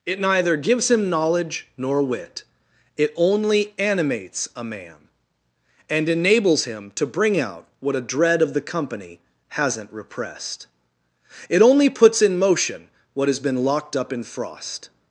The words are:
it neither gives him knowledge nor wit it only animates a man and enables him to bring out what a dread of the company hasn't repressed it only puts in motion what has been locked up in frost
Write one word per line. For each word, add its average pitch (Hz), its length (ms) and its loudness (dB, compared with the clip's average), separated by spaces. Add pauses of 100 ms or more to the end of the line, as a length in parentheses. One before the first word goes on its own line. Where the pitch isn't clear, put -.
it 185 140 -6
neither 185 380 2
gives 196 320 0
him 214 200 4
knowledge 165 580 0 (100)
nor 135 260 0
wit 117 400 -6 (540)
it 151 180 0
only 208 640 2
animates 151 760 -2
a 120 80 -8
man 98 320 -10 (920)
and 156 180 0
enables 175 580 2
him 104 300 -12
to 151 100 -2
bring 185 340 -2
out 95 280 -8 (120)
what 139 160 -2
a 131 60 -2
dread 160 400 0
of 156 120 0
the 143 80 -2
company 107 580 -8 (300)
hasn't 113 420 -4
repressed - 760 -12 (840)
it 175 120 4
only 277 280 6
puts 226 320 6
in 196 160 4
motion 156 520 0 (240)
what 139 140 0
has 131 120 0
been 127 240 -2
locked 143 320 -2
up 127 180 -4
in 120 100 -6
frost - 680 -12 (180)